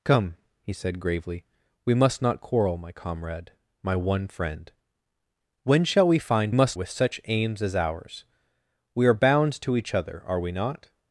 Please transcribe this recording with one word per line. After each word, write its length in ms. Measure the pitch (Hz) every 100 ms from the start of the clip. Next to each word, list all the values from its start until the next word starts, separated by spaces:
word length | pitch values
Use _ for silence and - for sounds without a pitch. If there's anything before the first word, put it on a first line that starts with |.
Come," 340 | - 135 92 82 _ _
he 100 | -
said 260 | 95 92 90
gravely. 460 | 90 85 - 87 _ _ _ _
"We 80 | -
must 280 | 120 131 -
not 200 | 123 -
quarrel, 360 | - 120 101 85
my 140 | 85
comrade, 600 | - 90 82 82 82 85 _ _ _
my 120 | 95
one 320 | 92 92 98 95
friend... 440 | - 82 80 82 _ _ _ _ _ _ _ _ _
when 200 | 127 147
shall 240 | 170 202 180
we 100 | 165
find 380 | - 110 107
must 280 | 123 131
with 160 | - 92
such 320 | - 127 -
aims 380 | - 113 110 107
as 120 | 101
ours... 500 | 92 80 82 - - _ _ _ _ _ _ _
we 120 | 123 123
are 60 |
bound 500 | 110 131 147 151 -
to 160 | - 120
each 160 | -
other, 300 | 98 82 85
are 160 | - 90
we 100 | 87
not? 400 | 90 117 156 _ _ _